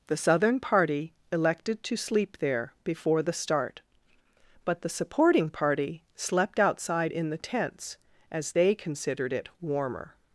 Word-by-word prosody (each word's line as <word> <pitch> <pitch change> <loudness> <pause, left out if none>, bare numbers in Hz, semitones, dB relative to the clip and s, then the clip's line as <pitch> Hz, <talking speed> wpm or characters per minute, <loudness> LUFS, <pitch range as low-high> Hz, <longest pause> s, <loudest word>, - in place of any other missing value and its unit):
The 155 - -1
Southern 210 +11 +4
Party 160 - +2 0.2
elected 170 +6 0
to 245 - -2
sleep 210 -3 -1
there 130 -7 -1
before 160 -3 +1
the 170 - -1
start, - - -1 0.8
but 175 -1 -1
the 170 - -4
supporting 280 - +4
party 150 +1 -1
slept 185 +3 0
outside 170 -5 +2
in 165 -1 -3
the 155 - -4
tents, - - -5 0.3
as 155 -2 -4
they 180 +4 +5
considered 145 -8 -4
it - - -5
warmer. 145 -6 -4
165 Hz, 140 wpm, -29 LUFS, 155-190 Hz, 0.8 s, they